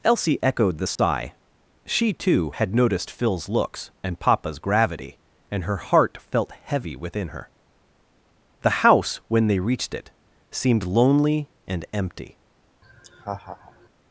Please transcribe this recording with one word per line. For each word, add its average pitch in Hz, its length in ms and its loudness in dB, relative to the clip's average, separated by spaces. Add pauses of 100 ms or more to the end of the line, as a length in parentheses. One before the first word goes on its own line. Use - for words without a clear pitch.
Elsie 233 380 2
echoed 101 380 0
the 92 80 -2
sigh. 69 480 -2 (520)
She, 226 280 -2
too, 95 380 0
had 101 260 -2
noticed 117 340 2
Phil's 98 400 -2
looks - 420 -4 (120)
and 92 160 -4
papa's 80 400 0
gravity, 95 580 0 (320)
and 95 140 -4
her 98 140 -4
heart - 420 2
felt - 320 -4
heavy 120 440 -6
within 85 340 -6
her. 65 200 -12 (1120)
The - 220 0
house, 156 440 4
when 113 200 4
they 98 120 4
reached 120 340 -2
it, - 180 -12 (400)
seemed 113 340 0
lonely 143 640 2 (180)
and 87 260 -4
empty. 95 460 -6 (1700)